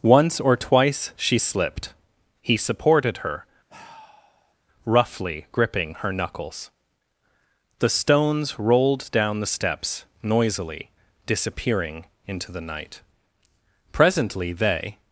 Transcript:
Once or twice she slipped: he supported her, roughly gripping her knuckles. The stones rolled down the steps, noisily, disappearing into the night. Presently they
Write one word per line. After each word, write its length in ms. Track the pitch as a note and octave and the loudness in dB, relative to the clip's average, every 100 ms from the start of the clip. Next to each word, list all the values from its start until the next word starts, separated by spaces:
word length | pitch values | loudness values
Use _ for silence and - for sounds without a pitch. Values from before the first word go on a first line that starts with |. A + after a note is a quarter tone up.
Once 400 | A2+ C3 E3 - | 8 8 6 0
or 160 | C#3 B2 | 2 2
twice 540 | - C3 C#3 C#3 - | 4 4 4 -2 -12
she 220 | - - A#2 | -6 0 0
slipped: 560 | - G2 D#2+ - - _ _ _ _ _ | 0 -2 -2 -4 -14 _ _ _ _ _
he 160 | - A2+ | -2 0
supported 640 | - A#2 D#3 D#3 B2+ - | 0 0 2 4 2 -4
her, 280 | - D2 - _ _ - - - - _ _ _ _ _ _ _ - | -8 -8 -12 _ _ -20 -20 -20 -20 _ _ _ _ _ _ _ 2
roughly 600 | A#2 A#2 - F#2 D#2 - | 4 4 -4 -8 -8 -6
gripping 420 | - A#2 G2 D#2+ D#2+ | 0 0 0 -6 -6
her 120 | G2+ | -4
knuckles. 600 | F#2 F2 - D#2+ - - _ _ _ _ _ _ _ _ _ _ _ | -2 -4 -6 -12 -12 -18 _ _ _ _ _ _ _ _ _ _ _
The 100 | A#2+ | 0
stones 680 | - - D3 D3+ D3+ D3 - | 0 4 4 4 -2 -6 -4
rolled 540 | G#2+ B2 C3+ C3+ - | 2 4 4 0 -2
down 300 | A2+ G#2+ G#2+ | 0 0 -2
the 60 | G#2 | -4
steps, 580 | - F#2+ D2+ - - - _ | -4 -4 -4 -8 -10 -16 _
noisily, 720 | G#2+ A2+ A2+ G2+ E2 D#2 - _ _ _ | 0 0 0 -2 -8 -10 -14 _ _ _
disappearing 800 | - G#2+ A2 - B2+ G#2 D#2+ D#2+ D#2+ _ | -4 -4 -4 -6 -2 -2 -4 -10 -16 _
into 280 | - F#2+ - | -10 -10 -8
the 80 | F2 | -10
night. 400 | E2 D#2 D#2 - _ _ _ _ _ _ _ _ _ | -10 -12 -12 -20 _ _ _ _ _ _ _ _ _
Presently 600 | - E3 F3+ A2+ F#2+ F2 | 2 4 4 -4 -4 -6
they 460 | F2 G#2+ E2+ - - _ | 0 0 0 -6 -14 _